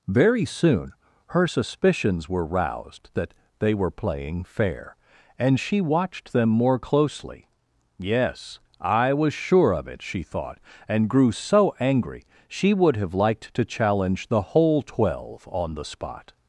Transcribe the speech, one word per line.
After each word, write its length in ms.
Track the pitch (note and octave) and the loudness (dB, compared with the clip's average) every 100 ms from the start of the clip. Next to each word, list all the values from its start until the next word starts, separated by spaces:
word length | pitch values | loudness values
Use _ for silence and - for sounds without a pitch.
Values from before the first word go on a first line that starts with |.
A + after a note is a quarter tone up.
| - | 0
Very 380 | G2+ F#3+ B3 | 4 4 2
soon, 480 | D3+ - E3+ G#2 C2+ _ _ _ _ | -4 0 2 2 -4 _ _ _ _
her 200 | E3+ F3 | -2 0
suspicions 800 | - A2 - F#3+ E3+ G#2+ F2 D#2 | -2 -6 0 0 2 0 -2 -2
were 180 | F2+ D#2 | -4 -2
roused 640 | F#2 D#2+ A#1 - - - | -2 -2 -6 -14 -20 -8
that 200 | - E2+ _ _ _ | -6 -6 _ _ _
they 140 | G#2+ | -2
were 180 | G#2 F2+ | 0 -2
playing 520 | - G2+ C#2+ C#2+ F2 | -2 -6 -4 -6 -8
fair, 520 | F2+ - G2+ B1 - - _ _ _ - | -8 -2 -2 -2 -12 -20 _ _ _ -2
and 220 | B2 C3 | 0 0
she 220 | - G#3 | 0 -2
watched 500 | E3 D#3 F#3 - - | 0 -2 -2 -10 -4
them 180 | B2 A2+ | 0 2
more 300 | A2 B2 C3 | 4 2 0
closely. 680 | - C#3+ D3+ - - - _ _ _ _ _ - | 0 2 2 -4 -16 -18 _ _ _ _ _ -10
'Yes; 600 | F#2 A#2 A#2+ - - - _ _ | -2 0 0 -4 -18 -20 _ _
I 340 | F2 A2 B2+ | -2 2 2
was 200 | C#3+ D3+ | 2 0
sure 400 | - - F#3 C#3 | -2 2 4 4
of 140 | E2 B1+ | 2 -4
it,' 140 | B1+ | -14
she 220 | - G2 | -8 -8
thought, 360 | - F#2 C2 C2 - - - | -6 -8 -8 -14 -20 -20 -4
and 220 | A2 G#2+ | 0 2
grew 220 | C3 B2+ | 4 2
so 440 | - - G3+ F#3 - | 0 2 2 2 0
angry 460 | B2+ C3+ F2+ B1+ _ _ _ | 0 0 -2 -10 _ _ _
she 260 | - F#3+ | -2 0
would 220 | G3+ F3 A2 | 4 4 2
have 180 | F#2+ | -2
liked 400 | F#2 G#2+ A2+ - | 2 0 0 -6
to 120 | - A#2 | -4 -4
challenge 640 | - G#2+ G2+ F#2 F#2 - | 0 2 2 0 -2 0
the 140 | A2+ | -2
whole 400 | - D#3+ D#3+ D3+ | 2 2 4 2
twelve 680 | - - G2+ C#2 A#2 A2 - | -2 0 0 0 -10 -16 -8
on 240 | F#2 E2+ D2+ | -4 -4 -6
the 100 | D2 | -10
spot. 460 | - C2 - - _ | -10 -12 -12 -20 _